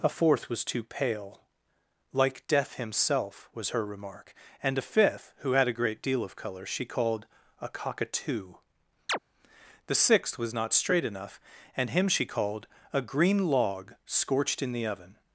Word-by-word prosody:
A 150 - +5
fourth 155 0 +2
was 120 - -2
too 120 - -2
pale. 110 -4 -4 0.7
"Like 135 0 +1
Death 140 -2 +2
himself," 115 -4 0
was - - -3
her 115 -3 -1
remark, 100 -2 -11 0.3
and 135 0 0
a - - 0
fifth, 215 +7 +2
who 130 -2 -1
had 135 -1 +6
a 120 -1 -2
great 110 -2 -1
deal 130 -3 0
of 95 - -8
color, 95 +1 -9
she 125 - -3
called 115 -3 -2 0.3
"a - - -6
cockatoo." 95 -4 -4 1.3
The - - -1
sixth - - +6
was 115 -1 -4
not 115 -1 0
straight 180 -1 +5
enough, 100 -2 -7 0.4
and 125 -1 0
him 185 +3 +3
she 150 -8 +3
called 105 0 -3 0.3
"a 140 - +1
green 175 - +3
log 100 - 0
scorched 140 +1 +1
in 125 - -3
the 120 -1 -3
oven!" 100 -2 -6
120 Hz, 165 wpm, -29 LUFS, 105-135 Hz, 1.3 s, had